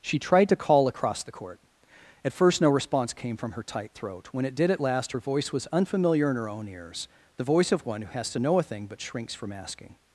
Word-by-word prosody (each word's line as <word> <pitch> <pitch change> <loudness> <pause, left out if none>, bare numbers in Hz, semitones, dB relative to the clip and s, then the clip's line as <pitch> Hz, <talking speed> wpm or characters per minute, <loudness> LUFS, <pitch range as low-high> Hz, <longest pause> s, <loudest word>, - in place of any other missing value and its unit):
She 155 -4 -1
tried 185 +5 +5
to 195 - +6
call 145 -6 +5
across 125 - -2
the - - -16
court. - - -14 0.6
At - - -2
first 180 -1 +5
no 155 - +7
response 135 -3 +1
came 120 -3 -7
from 115 0 -8
her 115 - -9
tight 105 -1 -8
throat. 95 -1 -11
When 130 0 -3
it 135 -1 -6
did 165 +5 +3
at 190 -3 +2
last, 130 -3 -1
her 130 - -4
voice 140 +3 -2
was 135 -4 -3
unfamiliar 170 -4 +2
in 135 - 0
her 115 -3 -5
own 105 0 -9
ears, 85 -3 -10 0.3
the 125 - -4
voice 165 +6 +3
of 185 -8 +1
one 110 -3 -6
who 105 - -13
has 120 -3 -5
to - - -4
know 155 +10 +2
a 175 - +4
thing 105 -7 -10
but 110 - -14
shrinks 115 -2 -8
from 105 -4 -10
asking. 95 -1 -12
130 Hz, 255 wpm, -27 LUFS, 110-160 Hz, 0.6 s, no